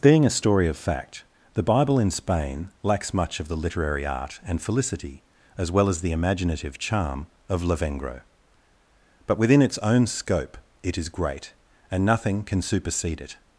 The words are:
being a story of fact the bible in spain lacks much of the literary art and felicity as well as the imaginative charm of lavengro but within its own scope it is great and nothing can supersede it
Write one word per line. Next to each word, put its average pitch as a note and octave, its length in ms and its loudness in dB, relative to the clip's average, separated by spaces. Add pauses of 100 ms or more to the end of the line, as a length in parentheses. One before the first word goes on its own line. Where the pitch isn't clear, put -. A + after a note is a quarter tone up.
being D3 240 8
a A2+ 60 4
story G2 360 4
of D2+ 100 -2
fact - 480 -6 (280)
the A#2 80 -2
bible C3+ 380 2
in G#2 100 2
spain D#2+ 640 -4 (100)
lacks G2 320 -2
much F2+ 260 -2
of D#2 100 -8
the E2 80 -4
literary D#2 460 -4
art C#2 400 -8
and E2 160 -4
felicity F#2+ 640 -6 (380)
as E2+ 120 -4
well G2+ 160 4
as F2 140 -2
the F2 100 -2
imaginative E2+ 680 -2
charm D#2 480 -4 (220)
of F2+ 120 -2
lavengro C#2+ 600 -4 (1040)
but G#2 100 0
within A#2 240 6
its B2+ 160 2
own A2+ 300 2
scope - 500 -4 (240)
it F#2 160 -4
is D#2+ 100 -6
great D2+ 460 -6 (380)
and F#2+ 120 0
nothing G#2 400 0
can F#2+ 200 -2
supersede E2+ 580 -4
it - 200 -16 (180)